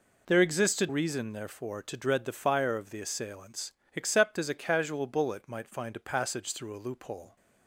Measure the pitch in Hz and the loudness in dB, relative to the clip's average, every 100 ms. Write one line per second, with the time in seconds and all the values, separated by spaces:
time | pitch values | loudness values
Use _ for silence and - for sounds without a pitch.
0 | _ _ - 175 180 156 202 - 180 143 | _ _ 4 6 6 4 2 2 0 2
1 | 160 143 113 107 104 - 117 104 - 131 | 0 -2 -4 -6 -8 -8 -6 -6 -8 -2
2 | 127 135 120 - 139 139 131 110 98 107 | 2 2 0 0 2 4 2 0 -4 -8
3 | 98 - 107 98 98 - - _ _ - | -6 -4 -6 -8 -12 -10 -12 _ _ -6
4 | - 214 214 - 147 139 - 165 151 147 | 2 4 4 2 -4 -4 2 2 2 -2
5 | 135 147 143 101 - 113 113 - 117 107 | 0 2 0 -2 -6 -10 -8 -8 -8 -8
6 | - 131 123 120 - - 113 104 113 127 | -2 -2 0 -4 -6 -8 -8 -8 -8 -8
7 | - 95 85 _ _ _ | -10 -10 -12 _ _ _